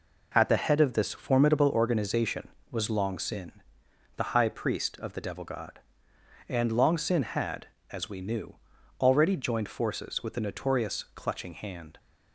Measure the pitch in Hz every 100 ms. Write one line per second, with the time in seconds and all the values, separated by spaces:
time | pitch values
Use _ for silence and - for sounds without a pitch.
0 | _ _ _ 117 113 110 - 147 143 117
1 | 101 - - 131 147 143 143 113 113 113
2 | 101 117 113 - - - _ 117 107 107
3 | 98 92 - 104 87 - - - _ _
4 | _ - - 120 113 - 143 92 - -
5 | 98 - 92 87 87 80 80 - _ _
6 | _ _ _ - - 127 120 113 139 170
7 | - 175 123 151 92 87 - _ _ 95
8 | - 95 95 113 - - _ - - _
9 | 131 131 165 175 123 113 107 - 113 -
10 | - - 113 - 107 - 135 131 107 -
11 | - - - - 92 80 104 87 80 -
12 | _ _ _